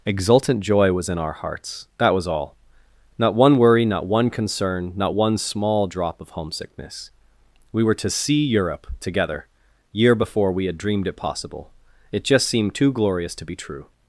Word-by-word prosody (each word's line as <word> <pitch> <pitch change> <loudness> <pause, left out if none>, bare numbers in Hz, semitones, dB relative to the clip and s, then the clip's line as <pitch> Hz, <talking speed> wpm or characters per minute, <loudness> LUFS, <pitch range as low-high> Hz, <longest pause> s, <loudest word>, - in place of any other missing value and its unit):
Exultant 115 +5 +2
joy 100 -1 +3
was 90 0 -3
in 85 -2 -3
our 80 -1 -4
hearts, - - -9
that - - +4
was 90 -1 -3
all. 75 -4 -5 0.6
Not 115 -1 +2
one 135 +4 +7
worry, 115 -1 +6
not 100 -3 -2
one 115 +4 +2
concern, 95 -4 -4
not 95 -2 -2
one 110 +2 +1
small 105 0 -1
drop 85 -1 -6
of - - -18
homesickness. - - -11 0.6
We 110 +1 +1
were 110 -1 +3
to 100 - -4
see 150 +9 +1
Europe 105 - -1
together, - - -3 0.4
year 120 +3 +5
before 100 -3 0
we 95 +1 -2
had 90 -3 -5
dreamed 100 +1 -3
it - - -6
possible. - - -8 0.4
It 105 - -3
just 130 -1 +4
seemed 105 -5 0
too 140 -1 +2
glorious 90 -6 -2
to - - -12
be - - -11
true. - - -13
105 Hz, 180 wpm, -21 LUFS, 95-115 Hz, 0.6 s, one